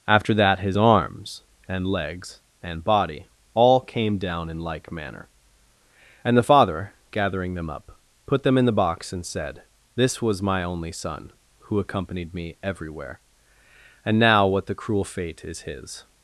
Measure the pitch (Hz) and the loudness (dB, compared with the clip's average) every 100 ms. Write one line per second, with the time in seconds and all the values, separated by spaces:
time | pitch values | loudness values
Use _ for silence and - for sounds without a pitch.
0 | - 107 - 107 98 92 98 95 117 104 | 4 2 4 4 4 2 0 4 6 6
1 | 57 - 104 - _ _ - 92 92 98 | 4 -10 -16 -18 _ _ -8 -4 -2 -2
2 | 76 90 - - _ _ 90 82 82 107 | -4 -10 -16 -20 _ _ -10 -6 0 2
3 | 87 73 - _ _ 117 123 127 - 120 | 0 -6 -16 _ _ 4 6 6 2 -4
4 | 110 101 92 85 82 82 82 78 - 82 | -2 -2 -2 -4 -6 -8 -8 -10 -10 -12
5 | 73 55 - _ _ _ _ _ _ _ | -12 -14 -20 _ _ _ _ _ _ _
6 | _ _ - 120 117 143 107 78 98 _ | _ _ 2 2 6 6 6 0 -8 _
7 | _ 104 98 95 90 90 82 69 - - | _ -4 -2 -4 -6 -6 -8 -10 -16 -20
8 | _ _ - 131 135 131 123 104 90 82 | _ _ -4 0 2 4 4 2 0 -2
9 | - 92 87 95 73 - _ _ _ - | -8 -10 -8 -8 -10 -12 _ _ _ 0
10 | 127 - 117 95 98 95 87 87 82 - | 0 2 -2 0 0 0 -2 -6 -8 -8
11 | 87 76 - _ _ _ - 104 95 101 | -8 -10 -14 _ _ _ -4 -2 -2 -6
12 | 90 92 82 87 85 - 98 90 80 76 | -6 -8 -8 -10 -10 -8 -8 -8 -10 -12
13 | 67 92 _ _ _ _ _ _ - _ | -14 -16 _ _ _ _ _ _ -20 _
14 | - 110 117 107 98 98 - 98 - 101 | 0 4 6 6 4 2 -2 -8 -2 -2
15 | 95 - 85 78 82 82 - 69 73 - | -2 -6 -8 -10 -14 -12 -12 -12 -14 -18
16 | _ _ | _ _